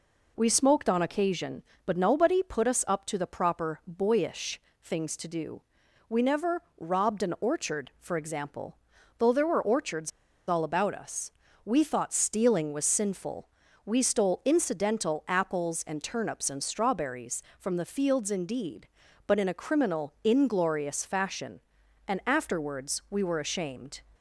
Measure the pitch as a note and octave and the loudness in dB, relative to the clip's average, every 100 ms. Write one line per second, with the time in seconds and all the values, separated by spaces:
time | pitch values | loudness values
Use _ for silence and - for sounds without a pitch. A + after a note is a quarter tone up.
0 | _ _ _ - A3+ - C4+ C#4+ - F3+ | _ _ _ 0 2 6 6 6 4 2
1 | E3+ - G3 E3+ C#3 C#3+ - _ - F3 | 0 2 0 0 -6 -10 -14 _ -4 2
2 | F#3 D4+ E4+ F#4 F#4+ - A#3 B3+ - G3 | 2 4 4 4 0 0 0 0 0 -2
3 | - G3+ F3+ - F3 E3+ D#3+ D#3 - E3 | -2 -4 -6 0 0 0 -4 -6 -12 -4
4 | G3+ A3+ D#3 - - - _ _ - E3+ | 0 2 0 -6 -10 -10 _ _ -6 -4
5 | D#3 - E3 E3 D3 A#2 _ _ _ _ | -4 -6 -6 -6 -8 -10 _ _ _ _
6 | _ A3+ B3+ D4 E4+ E4+ _ _ E3 F3+ | _ 2 2 2 0 -2 _ _ -2 2
7 | G#3+ G#3 G3 - G#3+ E4 - D3+ B2+ _ | 2 2 -2 0 -2 -2 -4 -6 -8 _
8 | - E3+ D3+ D3+ C#3+ - G2 - _ _ | -4 -4 -2 -6 -6 -8 -12 -14 _ _
9 | _ _ A#3 B3 D#4 D4 G3+ C4+ - D#3+ | _ _ 4 4 2 2 2 0 0 -6
10 | D#3+ _ _ _ - E3+ D#3 E3+ G3+ B2 | -8 _ _ _ -2 0 2 0 0 -2
11 | - - - _ _ _ G3+ C4 D#4 A3 | -10 -10 -10 _ _ _ 2 2 4 0
12 | D#3+ - - G#3+ A#3+ G3 D3+ D3 - - | 0 0 0 4 4 4 0 -2 0 2
13 | G3+ F#3 - - - _ _ _ - A#3+ | 0 -2 -8 -10 -14 _ _ _ -2 0
14 | B3 - G3 F3 C4 E4 - F3+ G3+ A3 | 2 4 2 2 2 2 2 -2 -2 0
15 | E3 D3+ - F#3 F#3+ F#3 E3+ E3 - D#3 | -2 -4 0 -2 0 -2 -2 -4 -6 -8
16 | - A#3 F#3+ C3+ - C#3 - - A#3 G3 | -6 -4 -4 -4 -6 -4 -8 -2 0 0
17 | C#3+ B2 A#2+ - - - G3 F3 E3 - | -4 -6 -8 -10 -10 -10 -4 -4 -4 -2
18 | C#4 C4+ G3+ G3 F3 B3 F3 - - _ | 2 2 0 -4 -4 -4 -6 -10 -20 _
19 | - _ - G3+ F#3+ E3+ - D4+ A#3+ D#3+ | -20 _ 0 2 2 -4 0 2 2 0
20 | D3 _ A3 C4 C4+ G3 E3 D#3 C#3+ - | -4 _ 4 4 4 4 2 0 -2 -6
21 | - F#3+ F#3+ - B2+ F2+ _ _ _ _ | -4 -2 -2 -4 -10 -12 _ _ _ _
22 | - F#3+ - D4+ - F3+ D3 C#3 C#3 - | -4 -2 0 0 0 -2 -2 -6 -6 -8
23 | _ G3+ F#3 D#3+ D3 - D3+ B2+ C3 - | _ -2 0 -2 -2 -4 -4 -8 -14 -16
24 | - - | -20 -20